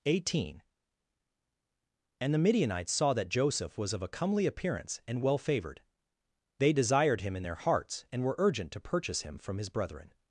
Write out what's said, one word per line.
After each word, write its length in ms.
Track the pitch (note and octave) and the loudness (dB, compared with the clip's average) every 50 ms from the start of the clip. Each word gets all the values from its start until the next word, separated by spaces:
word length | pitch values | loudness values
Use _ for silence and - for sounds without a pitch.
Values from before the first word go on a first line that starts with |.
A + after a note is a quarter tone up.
| _ | _
Eighteen, 560 | C#3+ E3 G3 E3 - - D#3+ F#2+ D2+ C#2 - _ _ _ _ _ _ _ _ _ _ _ _ _ _ _ _ _ _ _ _ _ _ _ _ _ _ _ _ _ _ _ _ | 2 0 0 0 0 0 0 -2 -2 -8 -14 _ _ _ _ _ _ _ _ _ _ _ _ _ _ _ _ _ _ _ _ _ _ _ _ _ _ _ _ _ _ _ _
And 140 | B2+ C#3 D3+ | 0 2 2
the 60 | D3+ | 4
Midianites 520 | D#3+ G3+ A#3 A#3 D#3+ A2 F#2 F2 F2+ - | 6 6 6 4 2 2 0 -2 -4 -4
saw 220 | - - D3+ C#3+ C3 | 0 2 2 2 2
that 160 | A2+ F#2+ F2 | 2 -2 0
Joseph 480 | - A#2+ C3+ D3 - - F#2 D#2 - | 0 2 2 2 2 -2 -6 -6 -4
was 160 | - G#2+ F#2+ A2 | -4 -2 -2 -2
of 80 | F#2 | -4
a 60 | F#2 | -4
comely 400 | F2 - - E3 F#3+ G#3 G#3 G3 | -6 -4 -2 -2 0 0 2 0
appearance 520 | D3 - - - F#3 C3+ E2+ - - - - _ | 0 -2 -2 -4 -2 -2 -4 -6 -8 -10 -10 _
and 140 | - A#2+ A#2+ | -6 -4 0
well 160 | A#2+ C3 C#3+ | 2 2 0
favored; 460 | C#3 - - D3 B2 F2 D2 C2 - _ _ _ _ _ _ _ _ _ _ _ _ _ _ _ | 2 0 0 -2 0 -2 -6 -12 -14 _ _ _ _ _ _ _ _ _ _ _ _ _ _ _
they 160 | _ C3+ D3+ D#3 | _ 4 4 4
desired 480 | C#3 B2 G#2+ C3 C#3 D#3 D3+ A#2+ G2+ | 4 4 4 4 4 6 4 2 2
him 140 | F#2+ G2 F#2+ | 0 -4 -4
in 80 | F#2 F2+ | -4 -4
their 180 | F2 E2 - | -6 -6 -2
hearts 440 | - E3 D3+ F#2 - _ - - - _ | 0 2 2 2 0 _ -12 -12 -10 _
and 120 | - B2 B2+ | -4 -2 -2
were 120 | C3 C3+ - | -2 0 2
urgent 320 | F#3+ G#3 C#3+ G#2+ F2+ - | 2 2 2 0 -6 -8
to 80 | - G#2 | -8 -12
purchase 420 | - - - F3 - - F2+ - | -6 -2 -4 -2 -2 -2 -6 -6
him 160 | - D#2+ E2+ | -6 -8 -12
from 220 | - - - F#2+ G2+ | -10 -8 -6 -6 -6
his 100 | G#2+ G2 | -6 -4
brethren. 420 | - A#2 F#2+ D#2+ D#2 C#2+ D2+ - _ _ _ _ | -4 -4 -4 -4 -6 -14 -16 -18 _ _ _ _